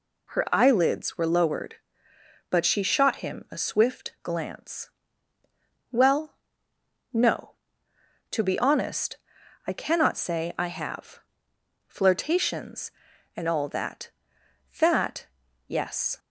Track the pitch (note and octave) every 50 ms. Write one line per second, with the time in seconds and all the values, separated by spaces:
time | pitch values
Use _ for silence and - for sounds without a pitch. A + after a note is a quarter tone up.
0 | _ _ _ _ _ _ - G#3+ - - - F#3 A3+ C#4 B3+ F#3 E3+ D3 G#2 F#2
1 | - - - - E3 E3 E3+ F3 F3 D#3 D3+ - - - - - _ _ _ _
2 | _ _ _ _ - - - _ _ _ - F3 E3+ - - G#3 F#3+ - - -
3 | C#4 C4+ - - - D3 - - - _ - F3 - - - G#3+ A3 B3+ B3+ -
4 | - - _ _ _ - E3+ E3+ D3+ G2 D#2+ - _ - - - - _ _ _
5 | _ _ _ _ _ _ _ _ _ _ _ _ _ _ _ _ _ _ - A3+
6 | B3+ C4+ C#4 D4 D#4 - _ _ _ _ _ _ _ _ _ _ _ _ _ _
7 | _ _ - A3 B3 A#3 - - - - _ _ _ _ _ _ _ _ _ _
8 | _ _ _ _ _ _ - - G3 F#3+ F#3 - - C4+ D4+ - - - - -
9 | - - - _ _ _ _ - - - - _ _ - F#3 - - - E4 E4+
10 | D4+ F3+ - - - - E3+ E3 E3 E3+ - - F3+ F3 E3 E3 D#3 B2+ - -
11 | - - - - _ _ _ _ _ _ _ _ _ _ _ _ _ _ _ -
12 | F#3+ F#3+ F#3 F#3 - - E4 F4+ - - F3 D#3 A#2 - - - - - _ _
13 | _ _ _ _ _ _ _ - E3+ E3 E3+ D3+ C3+ - - G#2 G#2 - - _
14 | - - _ _ _ _ _ _ _ _ _ _ _ _ _ - D#4 E4+ D#4+ G3
15 | F3+ - - - - _ _ _ _ _ _ _ _ _ D3+ D#3+ - - - -
16 | - - - - _ _